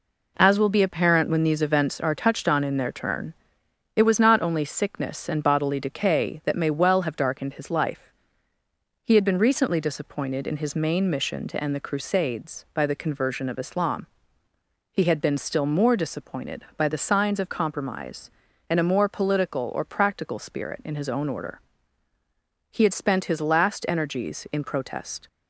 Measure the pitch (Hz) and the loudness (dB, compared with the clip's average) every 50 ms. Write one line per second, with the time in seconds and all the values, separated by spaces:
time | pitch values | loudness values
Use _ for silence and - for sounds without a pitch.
0 | _ _ _ _ _ _ _ - 175 196 202 202 214 208 190 208 190 185 - 160 | _ _ _ _ _ _ _ 4 4 6 6 4 2 4 4 4 2 2 0 2
1 | 180 175 170 165 156 - 160 160 160 160 156 151 156 147 151 147 143 139 - - | 4 4 6 4 4 2 2 2 4 2 2 2 2 2 4 2 2 2 -2 -2
2 | - 160 151 - - 226 220 - - 180 151 143 143 139 139 135 127 123 - - | -2 -2 -2 2 0 0 0 2 0 2 2 2 0 0 -2 -2 -2 -4 -6 -6
3 | - - 82 - - 160 - _ _ _ _ _ _ _ _ _ _ _ _ - | -4 -4 -4 -4 -6 -10 -12 _ _ _ _ _ _ _ _ _ _ _ _ 2
4 | 220 220 220 - 226 226 226 214 - 170 165 156 151 - - - 208 202 - - | 4 4 4 4 6 6 6 4 2 0 0 -2 -2 -4 -2 -4 -4 -4 -2 -6
5 | 143 - 156 - - - 156 151 147 151 143 143 143 139 143 139 135 135 _ - | -6 -6 -6 -8 -6 -4 -4 0 2 2 2 2 2 0 -2 -2 -4 -6 _ -2
6 | - 196 165 139 117 - - 151 _ - - - 165 156 147 151 175 180 185 190 | 0 2 2 2 0 -2 -4 -4 _ -4 -2 0 0 0 2 2 4 4 4 2
7 | 175 170 156 - 143 127 131 - 139 139 - - 131 - 170 160 135 - - - | 0 -2 -2 0 -2 -2 0 -2 -6 -8 -8 -10 -8 -4 -2 0 0 -2 -4 -10
8 | _ _ _ _ _ _ _ _ _ _ _ _ _ _ _ _ _ _ _ _ | _ _ _ _ _ _ _ _ _ _ _ _ _ _ _ _ _ _ _ _
9 | _ - 226 214 196 196 185 180 214 254 277 - 262 - 170 165 151 156 - - | _ 4 4 4 4 4 2 4 2 2 2 2 0 0 0 0 0 -2 -4 -4
10 | - _ - - 139 131 131 135 139 - 151 143 151 147 - 160 156 156 165 185 | -12 _ -6 -6 -4 -4 -4 -4 -4 -4 -4 -4 -4 -4 -2 -2 0 0 0 0
11 | 196 190 156 139 - - - 139 - - - - 151 143 143 139 - - - 143 | 0 0 0 -2 -2 -4 -6 -6 -6 -4 -4 -4 -2 -2 -4 -4 -4 -6 -6 -6
12 | - - - 190 165 131 120 107 - - - - - _ _ 156 151 143 143 - | -4 0 0 0 0 0 -4 -6 -8 -12 -18 -18 -20 _ _ -2 0 0 0 -2
13 | - 160 143 - 135 131 123 - 135 131 120 - 143 - - 175 175 151 117 - | -2 -6 -2 0 -2 -2 -2 -2 -4 -4 -4 -6 -8 -6 -4 -2 0 0 -2 -4
14 | 160 _ _ _ _ _ _ _ _ _ _ _ _ _ _ _ _ _ _ - | -6 _ _ _ _ _ _ _ _ _ _ _ _ _ _ _ _ _ _ 0
15 | 175 170 165 151 - 151 143 139 - - - 156 143 147 151 175 214 247 247 202 | 2 2 2 2 2 0 0 0 -4 -2 -2 0 0 2 2 4 4 4 4 2
16 | 165 - - 147 - - - 131 - - 80 - - - _ - 156 147 156 151 | -2 -4 -6 -12 -12 -8 -10 -8 -8 -8 -12 -12 -14 -18 _ -2 0 0 0 -2
17 | - - 208 196 208 208 202 190 190 _ - - 170 151 - 147 139 131 - 71 | 0 0 2 2 2 0 0 -2 -4 _ -2 -2 -2 -2 -2 -4 -6 -6 -6 -8
18 | 65 62 - - - - _ _ _ _ _ _ _ _ 165 175 165 175 185 196 | -10 -12 -12 -16 -20 -20 _ _ _ _ _ _ _ _ 0 2 2 2 4 2
19 | 202 202 - - 196 190 196 190 185 - - 139 123 110 - - 165 _ - - | 2 0 0 -2 0 2 2 2 0 0 -2 -4 -4 -2 -4 -4 -6 _ 0 0
20 | 202 202 196 - 156 - 113 107 - - - - - - - - - 160 151 147 | 0 0 0 -4 -8 -6 -6 -8 -8 -10 -8 -8 -8 -6 -8 -8 -8 -6 -6 -4
21 | 143 135 120 139 147 147 120 87 87 - - - _ _ _ _ _ _ _ _ | -4 -2 -2 -2 -2 -2 -4 -6 -8 -10 -12 -14 _ _ _ _ _ _ _ _
22 | _ _ _ _ _ _ _ _ _ _ _ _ _ _ _ - 220 202 - - | _ _ _ _ _ _ _ _ _ _ _ _ _ _ _ 2 2 2 2 0
23 | - 214 190 190 - - 165 151 151 151 160 160 180 208 - - - - 170 165 | 0 2 2 2 2 -2 -2 -2 2 2 4 4 4 2 0 -4 -4 -2 -2 -2
24 | 156 147 - 131 107 78 - - - - - 147 143 - - 139 131 - - - | -2 -2 -4 -6 -4 -6 -8 -10 -8 -6 -6 -4 -4 -2 -4 -4 -4 -4 -8 -10
25 | - - - - - _ _ _ _ | -8 -10 -14 -14 -16 _ _ _ _